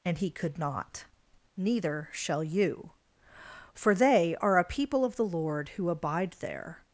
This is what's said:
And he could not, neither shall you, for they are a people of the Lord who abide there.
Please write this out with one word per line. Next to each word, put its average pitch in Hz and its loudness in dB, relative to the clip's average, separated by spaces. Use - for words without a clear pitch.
And 175 -2
he 190 -2
could 160 -6
not, 143 -6
neither 175 -2
shall 156 -2
you, 170 0
for 208 2
they 185 6
are 196 6
a 175 6
people 277 0
of 233 -2
the 226 2
Lord 156 -2
who 175 -2
abide 170 -2
there. - -10